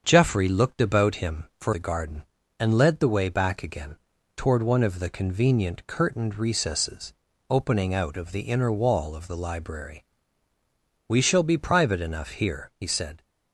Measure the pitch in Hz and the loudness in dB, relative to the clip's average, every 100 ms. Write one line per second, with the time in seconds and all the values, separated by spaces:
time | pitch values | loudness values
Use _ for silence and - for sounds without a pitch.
0 | - 170 165 104 95 95 123 - 110 104 | 6 6 6 2 2 2 0 2 2 4
1 | 104 - 87 78 - _ - 101 87 82 | 4 0 -6 -6 -12 _ -4 -2 -2 -4
2 | 78 76 - _ _ _ 113 110 151 156 | -4 -10 -14 _ _ _ 2 6 4 4
3 | 139 104 95 92 92 92 85 - 73 78 | 2 2 0 0 -2 -2 -10 -10 -12 -16
4 | _ _ _ - 139 123 113 127 110 90 | _ _ _ -4 0 2 2 2 2 0
5 | 90 - 95 92 127 123 92 87 - - | -8 -4 -4 2 2 4 0 -4 -12 -2
6 | 170 - 113 101 113 110 - 76 - - | -2 -2 -6 -2 -2 -2 -4 -4 -6 -8
7 | - _ _ _ _ 131 - 110 92 95 | -18 _ _ _ _ -2 2 0 0 0
8 | 82 87 87 98 104 120 123 104 123 98 | -2 -6 -8 -8 -2 0 0 0 2 0
9 | 78 78 82 85 87 85 85 78 73 - | -2 -10 -8 -6 -6 -6 -8 -10 -12 -16
10 | _ _ _ _ _ _ _ _ _ _ | _ _ _ _ _ _ _ _ _ _
11 | _ 117 - 185 160 165 - 175 139 92 | _ 2 4 2 2 0 2 2 4 0
12 | 82 80 76 - 104 78 - _ - - | -2 -6 -10 -4 -2 -2 -12 _ -6 -4
13 | 80 78 _ _ _ | -6 -10 _ _ _